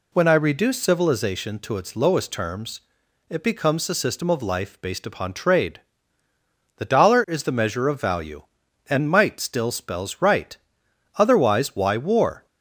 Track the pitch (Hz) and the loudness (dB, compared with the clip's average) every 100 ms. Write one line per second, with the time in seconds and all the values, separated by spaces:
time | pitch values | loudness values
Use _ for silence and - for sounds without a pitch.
0 | _ 180 165 160 151 143 226 262 - 175 | _ 2 4 4 4 0 -2 0 0 2
1 | 170 117 107 92 110 107 - 101 90 110 | 2 2 -2 -4 -6 -10 -6 -8 -6 0
2 | 151 175 - - 85 95 113 - _ _ | 2 2 -2 -6 -6 -6 -10 -14 _ _
3 | _ _ _ 160 - - 160 160 - - | _ _ _ -4 -4 0 0 0 -4 -2
4 | 127 - 175 165 107 90 98 _ 92 92 | -4 -2 -2 -2 -2 -2 -4 _ -8 -8
5 | 110 - 92 92 180 185 92 - _ _ | -10 -8 -8 -4 2 2 2 -8 _ _
6 | _ _ _ _ _ _ _ _ 104 131 | _ _ _ _ _ _ _ _ 0 4
7 | 190 247 208 160 - 123 110 120 135 143 | 6 4 0 -4 -2 0 0 0 -4 -2
8 | 101 87 80 73 _ _ _ _ - 139 | -2 -2 -6 -12 _ _ _ _ -2 0
9 | 151 185 170 - - 123 117 - - 90 | 2 2 2 -2 -6 -2 -4 -4 -6 -6
10 | 98 - 190 165 - - _ _ _ _ | -6 -2 0 0 -4 -20 _ _ _ _
11 | _ - 220 240 120 104 139 - 95 110 | _ 0 4 6 4 2 0 -2 -2 0
12 | 156 226 113 73 _ _ | 0 0 0 -2 _ _